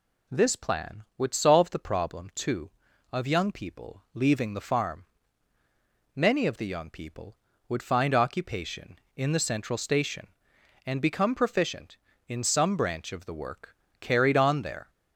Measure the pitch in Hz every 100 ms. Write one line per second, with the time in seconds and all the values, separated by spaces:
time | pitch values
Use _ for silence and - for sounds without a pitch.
0 | _ _ _ 127 247 - - 82 78 107
1 | - - 131 - 151 156 175 - - 95
2 | 85 90 90 - - 101 76 _ _ _
3 | _ 127 127 160 202 - 92 - 57 95
4 | _ 117 135 135 110 101 - 123 95 80
5 | - _ _ _ _ _ _ _ _ _
6 | _ - 175 285 196 117 104 87 82 -
7 | 80 - 82 - _ _ _ 123 - 123
8 | 139 127 120 - - 98 82 - - -
9 | _ - 135 160 - 110 - 117 - 143
10 | 151 - - _ _ _ _ _ - 135
11 | 156 - 202 254 240 - 165 - - -
12 | _ _ _ 120 113 151 170 190 101 82
13 | - 92 90 80 65 - - _ _ _
14 | - 123 131 135 135 147 90 - - _
15 | _